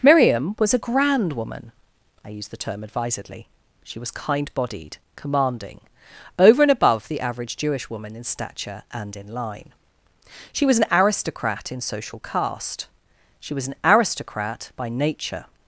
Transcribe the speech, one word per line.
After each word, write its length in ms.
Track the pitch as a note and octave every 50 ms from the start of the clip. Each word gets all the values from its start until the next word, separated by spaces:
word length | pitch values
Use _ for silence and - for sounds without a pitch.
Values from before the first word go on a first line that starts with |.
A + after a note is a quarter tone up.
| -
Miriam 520 | C4+ D#4+ E4 B3 D#3+ A#2+ A#2 C3 F3+ A3
was 160 | - A3 G#3 -
a 60 | A#3+
grand 560 | - A#3+ A#3 C4+ C#4+ C#4+ C#4 B3+ G#3 E3 C#3+
woman. 380 | A#2+ A2+ A#2 A#2+ - - A2+ _ _ _ _ _ _ _ _ _ _ -
I 60 | G#2
use 180 | G#2+ G#2 G#2 -
the 80 | -
term 260 | - - - G2+ G#2
advisedly. 640 | G#2+ G#2 _ B2 A#2+ B2 A#2+ B2+ - - F#2 G#2 G#2+ _ _ _ _ _ _ _ _
She 160 | - - B2+
was 100 | B2 -
kind 400 | - - - - C#3+ C#3+ C#3+ - _
bodied, 420 | C3+ B2+ A#2 A2 F2 D#2 D2+ - - _ _ _
commanding, 680 | - - C#3+ C#3+ C#3 C3+ C3 B2 A2+ - - - - _ _ _ _ _ - - - - - _ -
over 240 | F#3 G#3 A#3+ C#4
and 100 | D4 C#4+
above 360 | C#4 - - C3 A2+ A2 - -
the 120 | D#3 -
average 380 | - B2 A#2 B2 A#2+ A#2 - -
Jewish 320 | D3 D3+ C#3+ B2+ - -
woman 260 | A#2 G#2+ G#2+ G#2+ A2
in 80 | A2+ A#2+
stature 600 | - - - A2+ - - - - G#2+ G2 G#2 - _ -
and 200 | A#2+ G#2+ G#2 G2+
in 200 | G2+ G2 G#2 A2+
line. 400 | B2 A#2+ A2 G2+ G#2 - - _ _ _ _ _ _ _ _ _ _ _ - - - - -
She 120 | - - C#4+
was 140 | C4+ B3+ A3
an 80 | - -
aristocrat 800 | - - G#2+ G#3 G#3 - - D#3+ - - - A2+ G2+ - - -
in 120 | C3 B2+
social 360 | - - - G#2+ - - - A2+
caste; 680 | - - - F#3 D#3 A#2 G#2 F#2+ - - - - - _ _ _ _ _ _ _ _ _ _ _
she 120 | - -
was 160 | D3 C#3 B2+ C3
an 60 | C3+ _ -
aristocrat 840 | D#3+ G3 A#3 G#3+ - - - B2+ - - A2 G#2 G#2+ A2+ - - - _
by 120 | - B2+ A#2
nature. 580 | A#2 B2 C#3+ D#3 D3 - - - G2+ F2+ - _ _ _ _